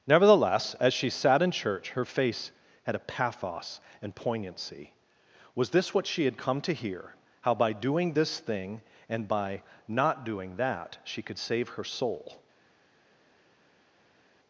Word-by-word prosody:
Nevertheless, 195 +7 +7
as 125 +1 +4
she 125 +1 +1
sat 130 +4 +5
in 180 0 +4
church - - -3
her 125 -1 -2
face 125 -4 -1 0.3
had - - -2
a - - -4
pathos - - -5 0.2
and - - -10
poignancy. 110 -7 -6 0.6
Was 125 +1 0
this 175 +1 +3
what 195 -1 +2
she 175 - +1
had 130 - 0
come 135 +1 -1
to 175 - 0
hear: 110 - -8 0.3
how 120 - +3
by 115 -1 +2
doing 150 - 0
this 155 +1 +1
thing 105 0 -6 0.3
and 115 -2 -4
by 100 -2 -2 0.3
not 130 +4 +1
doing 95 -5 -7
that, 130 -1 -3
she - - -7
could - - -11
save 120 +1 -2
her - - -8
soul? - - -5
125 Hz, 150 wpm, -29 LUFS, 110-150 Hz, 0.6 s, Nevertheless